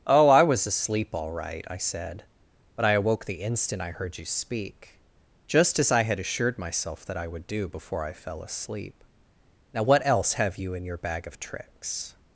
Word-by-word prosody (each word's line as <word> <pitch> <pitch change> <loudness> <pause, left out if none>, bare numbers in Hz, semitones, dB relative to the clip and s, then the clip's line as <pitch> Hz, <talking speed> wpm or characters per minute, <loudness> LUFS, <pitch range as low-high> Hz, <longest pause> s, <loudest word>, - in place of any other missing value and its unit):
"Oh, 145 +1 +9
I 135 +3 +11
was 145 -7 +4
asleep 105 +1 0
all 80 0 -5
right," 85 - -7
I - - -8
said, - - -4 0.5
"but 115 - 0
I 105 - +6
awoke 110 +2 +2
the 95 -1 -7
instant 105 -3 -1
I 85 - -7
heard 90 0 -8
you 80 - -12
speak, 105 +1 -5 0.5
just 170 +3 +5
as 150 - +4
I 120 -2 +6
had 110 -3 -1
assured 120 +6 -1
myself 85 -4 -4
that - - -7
I 85 0 -5
would 85 -1 -11
do 105 -2 -4
before - - -7
I - - -7
fell - - -11
asleep. - - -8 0.7
Now 110 - 0
what 140 +3 +6
else 140 - +3
have 100 -4 -1
you 95 -2 -6
in 90 0 -8
your 90 -1 -7
bag 85 -1 -6
of - - -15
tricks?" - - -8
105 Hz, 200 wpm, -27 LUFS, 90-120 Hz, 0.7 s, I